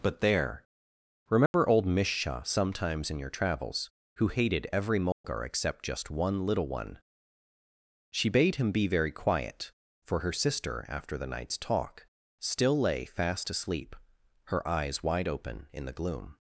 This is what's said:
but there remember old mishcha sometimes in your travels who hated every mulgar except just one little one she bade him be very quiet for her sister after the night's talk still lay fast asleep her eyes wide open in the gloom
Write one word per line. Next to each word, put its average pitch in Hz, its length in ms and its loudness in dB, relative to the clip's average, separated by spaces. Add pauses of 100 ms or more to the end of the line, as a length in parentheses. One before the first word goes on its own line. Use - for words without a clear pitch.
but 90 200 0
there 80 440 2 (640)
remember 139 380 6
old 113 180 6
mishcha 90 600 0
sometimes 90 640 0
in 76 80 -4
your 67 100 -6
travels - 600 -2 (280)
who 110 100 4
hated 107 440 0
every 101 280 2
mulgar 90 460 -2
except - 400 -4
just - 260 -6
one 92 360 0
little 98 220 0
one 57 320 -6 (1120)
she - 160 0
bade 151 260 4
him 120 160 2
be 104 160 2
very 82 240 2
quiet 73 640 -2 (320)
for 85 160 0
her 87 120 0
sister - 560 -4
after 71 300 -6
the 65 80 -4
night's 62 320 -8
talk - 480 -4 (320)
still 135 400 2
lay 80 280 2
fast 90 440 -2
asleep - 460 -4 (480)
her - 220 -2
eyes 76 360 -2
wide 85 240 0
open 67 460 -6
in 67 120 -8
the 65 80 -6
gloom 73 440 -6 (160)